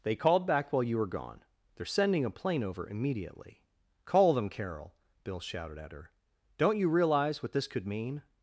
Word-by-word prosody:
"They 110 0 0
called 175 - +4
back 145 -3 +1
while 135 -3 +2
you 115 -1 -1
were 110 -1 0
gone. 90 - -10 0.3
They're - - -9
sending 195 -8 +2
a 115 - -3
plane 170 -8 -2
over 90 -3 -7
immediately." 105 -2 -6 0.4
"Call 185 -1 +7
them, 120 -7 -1
Carol!" 90 -7 -9 0.3
Bill 95 -2 -8
shouted 80 -3 -8
at 75 -1 -14
her. - - -17 0.5
"Don't 215 - +4
you 185 -4 +2
realize 150 -3 +2
what - - -6
this 140 -1 -1
could 95 - -6
mean? 115 +8 -5
130 Hz, 190 wpm, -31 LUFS, 100-160 Hz, 0.5 s, Call